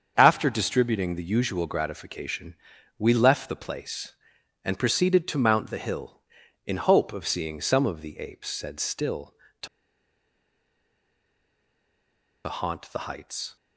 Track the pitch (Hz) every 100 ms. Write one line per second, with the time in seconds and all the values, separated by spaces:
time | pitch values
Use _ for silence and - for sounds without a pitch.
0 | _ - 139 - 147 110 104 127 120 104
1 | 90 87 85 110 127 92 82 82 78 78
2 | - - 71 - 82 - - - _ _
3 | 110 120 123 143 - - - 71 - -
4 | - _ _ _ _ _ 92 98 120 -
5 | 180 175 165 147 113 110 - 101 117 82
6 | 67 _ _ - _ _ - 95 - 185
7 | - 101 - 87 80 78 - 135 127 80
8 | 78 78 76 - - - 73 76 - -
9 | 147 80 67 _ _ _ - _ _ _
10 | _ _ _ _ _ _ _ _ _ _
11 | _ _ _ _ _ _ _ _ _ _
12 | _ _ _ _ - - 90 85 - -
13 | - 73 - - - - _